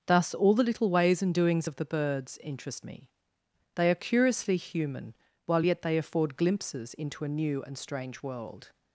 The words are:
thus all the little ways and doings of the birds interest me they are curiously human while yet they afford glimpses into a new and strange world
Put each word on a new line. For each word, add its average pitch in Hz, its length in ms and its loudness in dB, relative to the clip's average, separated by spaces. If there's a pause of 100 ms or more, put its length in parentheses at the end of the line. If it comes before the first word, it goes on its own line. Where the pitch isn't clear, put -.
thus 175 260 4
all 202 200 4
the 233 100 4
little 226 260 2
ways 175 320 4
and 185 120 0
doings 170 360 2
of 147 80 -6
the 156 100 -6
birds 143 580 -4
interest 135 420 -10
me - 260 -16 (680)
they 175 160 4
are 180 40 2
curiously 233 600 2
human 139 580 -6 (300)
while 165 200 2
yet 175 180 2
they 160 160 0
afford 156 400 -2
glimpses 170 560 -2
into 151 300 -8
a 143 60 -4
new 147 340 -2
and 139 140 -12
strange 131 440 -8
world 120 500 -10 (240)